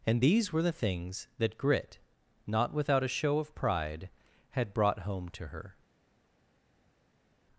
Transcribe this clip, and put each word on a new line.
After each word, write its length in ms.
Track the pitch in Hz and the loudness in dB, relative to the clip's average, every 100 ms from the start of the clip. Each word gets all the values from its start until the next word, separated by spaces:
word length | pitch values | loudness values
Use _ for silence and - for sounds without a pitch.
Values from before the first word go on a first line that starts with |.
And 140 | - 117 | 2 4
these 320 | 127 220 208 | 4 4 2
were 120 | 156 | 0
the 80 | 175 | -2
things 560 | - 104 90 87 92 - - | 0 -2 -2 -4 -8 -12 -2
that 200 | 113 - | -2 0
Grit, 420 | 139 117 - - _ _ _ _ - | 2 2 0 -20 _ _ _ _ -4
not 260 | 113 120 | -2 0
without 300 | 151 147 135 | -2 0 2
a 40 | 127 | 0
show 300 | - 147 147 | -2 0 0
of 160 | 147 | -4
pride, 560 | - 117 87 78 78 87 _ _ _ _ | -2 0 0 -2 -6 -10 _ _ _ _
had 220 | - 113 | -4 -2
brought 260 | 110 104 - | 2 2 2
home 280 | 90 95 87 | -4 -4 -6
to 140 | - 78 | -10 -10
her! 280 | 80 - - _ _ _ _ _ _ _ _ _ _ _ _ _ _ _ _ _ | -10 -12 -18 _ _ _ _ _ _ _ _ _ _ _ _ _ _ _ _ _